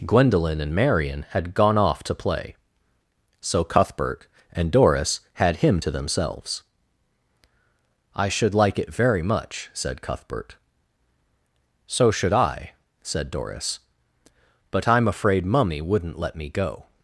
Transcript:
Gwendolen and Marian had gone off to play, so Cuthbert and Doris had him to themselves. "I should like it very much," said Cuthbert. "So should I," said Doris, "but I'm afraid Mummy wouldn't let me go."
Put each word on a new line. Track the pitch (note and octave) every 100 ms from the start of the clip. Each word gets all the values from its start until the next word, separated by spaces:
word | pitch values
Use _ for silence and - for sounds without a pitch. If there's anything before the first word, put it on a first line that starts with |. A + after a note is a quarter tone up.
Gwendolen | F2 A2+ C3+ F#2+ E2 D#2
and | D2+
Marian | E2 C#3 F#2+ C#2+ C#2+ -
had | G2 F2
gone | F#2 G#2 G#2
off | F#2+ C#2+
to | -
play, | F2+ G2 D#2+ - - _ _ _ _ _ _ _ _
so | - F2+
Cuthbert | E2 F#2 F#2+ - B1+ - - _ _
and | - E2
Doris | B2 A2 C#2 D#2 - _
had | - F2+ E2+
him | D#3+ F2+
to | D#2
themselves. | D2 C#2 - D#2 - - - _ _ _ _ _ _ _ _ _ _ _ _ _ _ _
"I | - G2+
should | - A2
like | G#2 G2+ G2
it | -
very | - B2 G2
much," | F2 G#2+ - - -
said | - C#2+ C2
Cuthbert. | - - _ A#1 - - _ _ _ _ _ _ _ _ _ _ _ _ _
"So | - A#2+
should | G2 F#2+
I," | A2 F#2 A#1+ F2 _ _ _
said | - - C#2
Doris, | D2 G1+ G#1+ - - _ _ _ _ _ _ _ _ _
"but | F#2+ A#2
I'm | A#2 A2
afraid | - G#2+ F#2+
Mummy | F2 C3+ G2+ D2+
wouldn't | D#2+ G#2 E2+ D2+
let | E2 -
me | D2
go." | G2+ F2+ G1+ - _